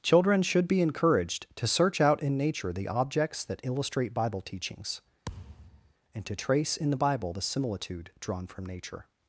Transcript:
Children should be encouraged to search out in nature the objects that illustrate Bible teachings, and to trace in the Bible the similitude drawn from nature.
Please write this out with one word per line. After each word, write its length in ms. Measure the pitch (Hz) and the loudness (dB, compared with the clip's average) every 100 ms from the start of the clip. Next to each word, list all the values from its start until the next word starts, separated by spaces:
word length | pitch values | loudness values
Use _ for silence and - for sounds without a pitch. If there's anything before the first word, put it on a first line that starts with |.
Children 380 | - 170 185 202 | 8 6 8 4
should 260 | 180 180 175 | 4 2 4
be 140 | 190 | 2
encouraged 640 | 165 - 165 120 85 - - | 2 4 4 4 2 -6 -10
to 120 | - 113 | -6 -2
search 340 | - 185 - | 2 2 6
out 220 | 147 151 | 4 4
in 140 | 143 139 | 2 0
nature 360 | 147 - 92 | 0 -2 -4
the 140 | 87 98 | -4 -2
objects 560 | 113 135 156 156 - | -2 0 0 -2 -4
that 160 | - 98 | -8 -6
illustrate 500 | 127 127 139 - 120 | -4 -2 -2 -2 -2
Bible 280 | 113 113 98 | -2 -2 -2
teachings, 600 | - 95 - - - - _ _ - - - - - - _ _ _ | -8 -8 -8 -10 -10 -10 _ _ -12 -12 -16 -18 -20 -20 _ _ _
and 120 | 113 | -12
to 100 | 92 | -8
trace 420 | 104 - 139 156 - | -6 2 2 2 -2
in 140 | 147 | -2
the 60 | 135 | 2
Bible 360 | 143 135 92 | 2 2 -2
the 100 | 90 | -4
similitude 680 | - 139 131 98 - 87 85 _ | -4 -2 -2 -4 -6 -10 -10 _
drawn 260 | - 92 90 | -6 -6 -6
from 180 | - | -10
nature. 420 | 92 90 - 95 - _ | -10 -10 -10 -14 -16 _